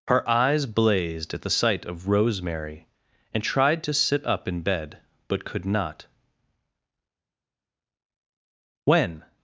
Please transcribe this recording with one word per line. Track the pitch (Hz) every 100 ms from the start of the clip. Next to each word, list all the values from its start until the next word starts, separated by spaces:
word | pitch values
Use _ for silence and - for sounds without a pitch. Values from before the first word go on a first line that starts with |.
| -
Her | 127 -
eyes | 117 131 151
blazed | 131 107 110 101 85 82 82
at | 85
the | 98
sight | - 117 95
of | - 87 92
Rosemary | 101 113 98 87 80 76 78 _ _ _ _ _
and | 113
tried | - 135 139 160
to | 147
sit | 147 - 139 120
up | 95 -
in | 87
bed, | 90 90 78 - _ _ _
but | 98
could | - 101 92
not. | 104 82 76 - _ _ _ _ _ _ _ _ _ _ _ _ _ _ _ _ _ _ _ _ _ _ _ _ _ _ _ -
"When?" | 165 104 78 - _